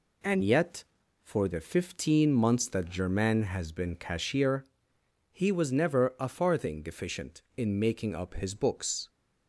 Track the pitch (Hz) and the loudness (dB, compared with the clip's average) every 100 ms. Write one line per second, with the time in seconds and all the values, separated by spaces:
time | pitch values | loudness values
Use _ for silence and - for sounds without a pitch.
0 | _ _ 196 190 98 131 180 - - _ | _ _ 0 2 4 4 2 -8 -20 _
1 | _ _ - 110 98 85 - 180 180 - | _ _ -4 0 0 -2 -2 -2 -2 -4
2 | - 156 151 131 113 120 - 98 85 90 | 2 4 4 4 4 2 0 -4 -4 -2
3 | 92 98 110 110 104 92 82 80 87 85 | 0 2 2 2 0 -4 -6 -6 -6 -6
4 | - 85 - 135 135 135 - _ _ _ | -6 -6 -4 0 0 -2 -8 _ _ _
5 | _ _ _ - 190 180 147 131 165 139 | _ _ _ -4 -2 0 0 0 2 2
6 | 127 - 131 - 180 160 87 78 80 - | 2 0 -8 -2 0 0 -2 -6 -10 -8
7 | 85 - 69 - _ - 110 101 110 110 | -8 -8 -10 -16 _ -4 -2 2 0 0
8 | 110 82 90 - 95 101 127 - - - | -4 -4 -6 -6 -6 0 -2 -2 -6 -6
9 | - _ _ _ | -8 _ _ _